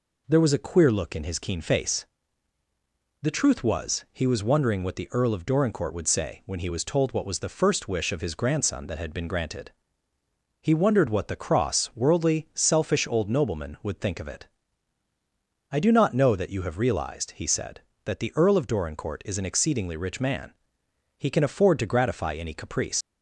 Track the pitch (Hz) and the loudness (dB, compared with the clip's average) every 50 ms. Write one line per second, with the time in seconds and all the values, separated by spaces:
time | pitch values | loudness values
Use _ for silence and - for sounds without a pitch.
0 | _ _ _ _ _ - 151 165 165 151 143 - - - - 185 165 131 107 101 | _ _ _ _ _ 4 4 6 6 6 4 2 -2 2 6 6 6 8 6 2
1 | 85 - - 80 76 85 82 - - - 95 85 - - 131 85 67 - - - | 0 -2 -4 -6 -4 -4 -6 -6 -4 -4 -6 -4 0 0 0 0 0 -2 -6 -6
2 | - _ _ _ _ _ _ _ _ _ _ _ _ _ _ _ _ _ _ _ | -8 _ _ _ _ _ _ _ _ _ _ _ _ _ _ _ _ _ _ _
3 | _ _ _ _ - 151 - - - 285 262 - - 113 95 73 60 - - - | _ _ _ _ -4 -4 0 4 4 4 4 4 2 0 0 0 -2 -4 -6 -6
4 | - _ _ - 135 127 127 104 98 110 139 156 143 117 104 95 90 92 - - | -6 _ _ -2 0 2 2 0 2 2 2 2 2 2 0 0 -2 -4 -4 -6
5 | 90 - - 123 127 120 107 90 85 - 131 139 143 113 - - 87 76 82 85 | -8 -4 -2 0 0 0 0 -2 -2 0 0 0 0 0 -2 -4 -6 -4 -4 -4
6 | 82 - - 98 80 62 - - _ - 95 90 87 87 85 82 - - - 139 | -2 -2 -2 -2 -2 -6 -10 -14 _ -8 -8 -6 -4 -4 -4 -4 -6 -2 0 0
7 | 135 127 - 104 - 98 92 - - 95 - - 180 196 196 - - - 95 82 | 0 0 -2 -4 -4 -4 -6 -6 -8 -10 -2 0 0 2 2 0 -4 -4 -4 -4
8 | 80 - 98 80 90 85 80 - 120 123 151 147 - - - 65 71 69 80 78 | -2 -4 -4 -4 -6 -6 -4 -2 -2 0 0 0 0 -2 -2 -4 -8 -10 -8 -8
9 | 85 80 78 87 85 82 92 87 82 78 - 76 - - _ _ _ _ _ _ | -8 -8 -6 -8 -6 -4 -4 -4 -4 -4 -8 -12 -14 -16 _ _ _ _ _ _
10 | _ _ _ _ _ _ _ _ _ _ _ _ _ 156 160 156 180 220 220 202 | _ _ _ _ _ _ _ _ _ _ _ _ _ 0 2 2 2 4 4 4
11 | 165 113 107 101 90 - 92 - - - 165 127 78 65 - - - - _ 113 | 4 4 2 -2 -2 -2 -8 -8 -2 0 2 2 2 2 -2 -4 -4 -4 _ 0
12 | 120 147 170 175 160 165 160 156 - _ _ - - - 165 156 156 - 156 143 | 2 2 4 4 4 2 0 0 -4 _ _ -2 0 2 2 2 2 2 0 0
13 | - 151 123 113 104 98 113 143 151 113 85 76 73 73 76 - - 104 95 _ | 0 0 0 0 0 2 2 0 0 0 -2 -6 -6 -10 -12 -8 -6 -6 -6 _
14 | - 104 80 - 80 73 64 - - _ _ _ _ _ _ _ _ _ _ _ | -4 -4 -4 -4 -8 -10 -10 -12 -16 _ _ _ _ _ _ _ _ _ _ _
15 | _ _ _ _ _ _ _ _ _ _ _ _ _ _ - 151 156 220 226 233 | _ _ _ _ _ _ _ _ _ _ _ _ _ _ -4 2 4 4 6 6
16 | 208 - - 123 135 131 107 87 90 - 95 98 87 90 78 92 117 127 104 80 | 4 4 4 4 4 4 4 2 -2 -4 -4 -4 -4 -4 -2 0 0 0 2 0
17 | 67 69 - - - - - - 85 - - - - - - - _ _ _ _ | -2 -6 -8 -10 -10 -10 -8 -8 -2 -2 -2 -2 -4 -10 -14 -18 _ _ _ _
18 | _ - 98 - 120 107 - 151 165 202 202 185 127 - 120 101 87 80 78 - | _ -8 -6 -4 -6 -4 2 4 4 6 4 4 2 0 -2 -2 -2 -2 -6 -6
19 | - 82 71 - - - 95 104 95 90 - - - 160 147 117 95 87 82 78 | -8 -8 -8 -8 -8 -6 -4 -4 -4 -2 -2 0 0 0 0 0 -2 -4 -4 -4
20 | 92 92 - - 127 135 131 71 67 - _ _ _ _ _ _ _ _ _ _ | -4 -6 -4 -4 -4 -4 -4 -4 -8 -14 _ _ _ _ _ _ _ _ _ _
21 | _ _ _ _ - 139 - 170 147 131 - - 202 196 165 123 120 92 - 120 | _ _ _ _ -6 -2 0 0 0 0 2 4 4 4 4 4 0 0 2 2
22 | 127 113 - - - 80 76 78 85 80 78 - - - - 135 104 - - - | 2 0 -2 -4 -4 -4 -4 -4 -6 -8 -8 -10 -12 -6 -4 -4 -4 -2 -4 -6
23 | - _ _ _ | -6 _ _ _